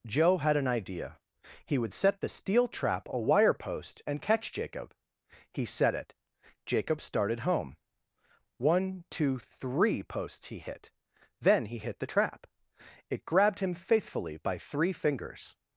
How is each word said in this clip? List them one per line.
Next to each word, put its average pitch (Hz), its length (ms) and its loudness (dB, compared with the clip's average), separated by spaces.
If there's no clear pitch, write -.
Joe 160 340 4
had 147 180 2
an 139 100 0
idea. 92 520 -4
He 143 120 0
would 117 160 0
set - 300 2
the - 80 -2
steel 233 380 0
trap 98 420 -2
a 127 100 -2
wire 156 340 4
post - 540 -6
and 147 140 -4
catch 220 300 0
Jacob. 73 440 -8
He 127 120 -2
set 117 300 2
it. 71 200 -8
Jacob 123 360 0
started 113 400 -2
home. 110 360 -2
One, 180 520 0
two, 135 300 0
three 135 640 0
posts - 440 -8
he 98 120 -10
hit. - 320 -12
Then 156 280 4
he 113 100 -8
hit 113 220 -8
the 127 80 -4
trap. - 420 -2
It 117 160 -4
grabbed 196 340 2
him 185 140 0
faithfully 104 640 -2
by 92 200 -2
three 160 340 -2
fingers. 120 640 -4